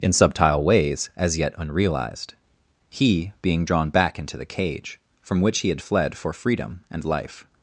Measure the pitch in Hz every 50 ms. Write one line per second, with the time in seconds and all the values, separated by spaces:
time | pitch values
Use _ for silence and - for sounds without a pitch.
0 | - 95 87 - 98 80 - - 85 78 76 73 73 85 113 104 76 71 69 -
1 | - - _ - 92 87 80 80 76 73 - - 82 73 73 87 101 95 76 67
2 | 60 53 - - - - - _ _ _ _ _ _ _ _ _ _ _ - -
3 | 135 123 98 82 82 98 - _ - 92 82 85 85 - 90 80 78 78 - 92
4 | 92 82 - - 76 - - - - - - - 95 82 69 - - - - _
5 | _ _ _ _ _ - 98 90 92 107 - - - 98 80 - - - 104 92
6 | 78 69 - - - 82 80 - - 120 120 110 - - 90 90 _ _ - 82
7 | 76 80 78 71 - - - - - _ _ _